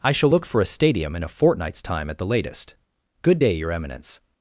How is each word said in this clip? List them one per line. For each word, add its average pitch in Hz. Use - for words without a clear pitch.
I 135
shall 139
look 170
for 113
a 92
stadium 87
in 82
a 82
fortnight's -
time 78
at 78
the 90
latest. 98
Good 170
day, 120
your 80
Eminence." 71